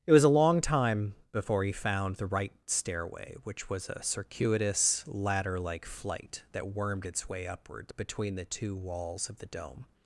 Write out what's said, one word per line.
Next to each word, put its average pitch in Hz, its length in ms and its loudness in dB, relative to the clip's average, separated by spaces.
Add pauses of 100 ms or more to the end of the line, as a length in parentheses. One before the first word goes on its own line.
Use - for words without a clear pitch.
It 170 40 6
was 151 120 12
a 147 60 8
long 156 320 6
time 113 520 2 (180)
before 101 320 2
he 98 80 0
found 98 440 -2
the 101 100 -4
right 98 260 -2 (140)
stairway, - 800 -4
which - 260 -10
was 95 180 -4
a - 140 -8
circuitous, - 1040 0
ladder 98 520 0
like 85 260 -4
flight - 560 -8 (120)
that 95 160 -6
wormed 101 360 -2
its - 240 -6
way 92 160 -6
upward 90 500 -10
between 104 380 -4
the 92 120 -6
two 101 300 -4
walls 87 540 -6
of 110 80 -14
the - 80 -12
dome. 82 400 -10 (200)